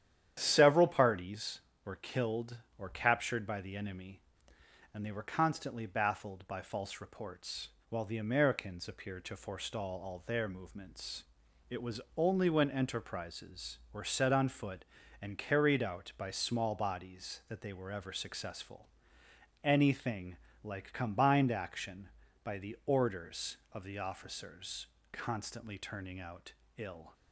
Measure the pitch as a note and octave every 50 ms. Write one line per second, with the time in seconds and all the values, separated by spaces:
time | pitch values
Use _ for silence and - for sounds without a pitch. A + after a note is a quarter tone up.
0 | _ _ _ _ _ _ _ - - - - - D3 D3 C#3+ E3+ F3 D#3 - -
1 | C3 A#2+ G#2+ F2+ F2+ F#2 G#2 G#2 - - - - _ _ _ _ _ G2+ F#2+ -
2 | - - - B2+ B2 A2 A2 A#2 A#2 A#2+ A#2+ A#2 - _ _ - - F2+ - -
3 | - A#2+ A#2+ - - - B2 A#2 G#2 G2+ G#2 G2 F#2 G2 G2 G2+ G#2 G#2 F#2+ F#2
4 | F#2 F#2+ G2 - _ _ _ _ _ - - _ - - - - - _ - G#2+
5 | G2+ G#2+ G2+ G#2 - - - - D#3+ D#3+ D#3 - - C#3 A2+ A#2 A2+ G2 F2+ A2+
6 | G#2+ G#2 G2+ - - G#2 F#2+ F#2 F#2+ - G2 F#2 F#2 - - G#2 G2 - - -
7 | - - - - A2+ F#2+ F2+ - - - - - - - - _ _ _ A2+ A#2
8 | A2 F#2+ A2+ A2 G#2+ G#2+ B2 C#3+ D3 C3+ B2 - - G2 F2+ F2 - - - -
9 | - G2+ F#2 F#2 - - G#2 - - - G2 F#2 - - - A2+ G2+ F#2+ F#2 F2+
10 | F2+ F#2+ F2+ F2 E2 - A#2 A#2 A2+ G2+ F#2 F#2 F#2 E2+ - G2+ F#2+ F2+ - -
11 | - - - - - _ _ _ _ _ _ _ _ - B2 A2+ A#2+ A#2+ G#2+ A#2+
12 | - _ - - D#3+ F3+ F#3+ F#3 F#3 F3 D#3+ D#3 D3 C#3+ C3+ C3+ C3 - - A2+
13 | - - - F2+ E2+ E2+ - - F#2 F2 F2+ - - - - - - - - G#2
14 | - - - - C3+ C3 C3+ C3+ C3+ C3 - - - G2+ F#2 F2+ - _ - -
15 | - - - - G#2 G2+ G2+ - - - C#3+ D3 D3+ D3 C#3+ B2+ A#2+ G2 F2+ F#2
16 | G2+ - - - G2+ F#2+ - - - - A#2+ A#2 A2+ A2 G#2+ - G#2+ G2 F#2 F2+
17 | F#2 F#2 F#2 F2+ - - - - _ _ A2+ G2 - G#2 G2 F2+ F#2 F#2+ G2+ G2+
18 | F#2+ F#2+ F2+ - - - - - - F#2 - - - - - - - _ _ _
19 | _ _ - - - - - - - _ _ _ - D3 C#3+ C#3+ C#3+ C#3 C3 -
20 | - B2+ A2 F#2+ F2+ F2+ F2 - - - - - - G#2+ G2 G2 - - - -
21 | A#2+ A2+ G2+ A2 C3+ C#3 C#3 C#3+ C#3 B2 A2+ G2 F2+ - - - - G2+ F2+ F#2+
22 | G2 - - - - _ _ _ _ A#2 G#2 G2 F#2+ G2+ A2 - _ - C#3 C3
23 | B2+ A#2 F#2+ F2+ E2+ - - - - - - - _ _ - F#2+ F#2 G2 G2 G2+
24 | F#2+ F#2+ F#2 - - A2+ - - - F2+ D#2+ F2 F#2+ - - - - _ _ _
25 | _ _ - - - - A2+ G#2+ - - - A#2 A2+ A2 G2+ F#2+ - - A2+ G2+
26 | F#2+ F#2 F#2 F#2+ F2+ E2+ F2 F2 _ - - _ _ _ _ - A2 G2 F2 E2
27 | D#2+ - - _ _ _